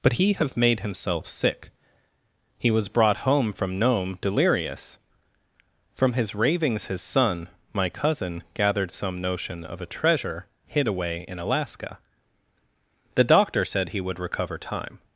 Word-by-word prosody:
But - - +5
he 195 +11 +4
have 155 -10 -2
made 120 -1 +5
himself 100 -3 -3
sick. - - 0 0.9
He 120 - +2
was 110 -3 +2
brought 110 -3 +4
home 130 -5 +2
from 95 0 -3
Nome 100 -6 +1
delirious. 100 0 0 1.0
From 130 -2 +2
his 115 -4 -1
ravings 120 +1 +1
his 95 - -3
son, 95 -10 +2 0.2
my 95 -3 +1
cousin, 90 - -2
gathered 100 -2 +1
some 95 -2 -3
notion 90 -2 -4
of - - -10
a - - -5
treasure - - 0 0.2
hid 145 -3 0
away 90 -3 -2
in 90 - -9
Alaska. 85 - -3 1.2
The - - +7
doctor - - +5
said - - 0
he 100 - -3
would 95 -1 -5
recover 90 -1 -4
time. - - -7
100 Hz, 145 wpm, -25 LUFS, 90-120 Hz, 1.2 s, The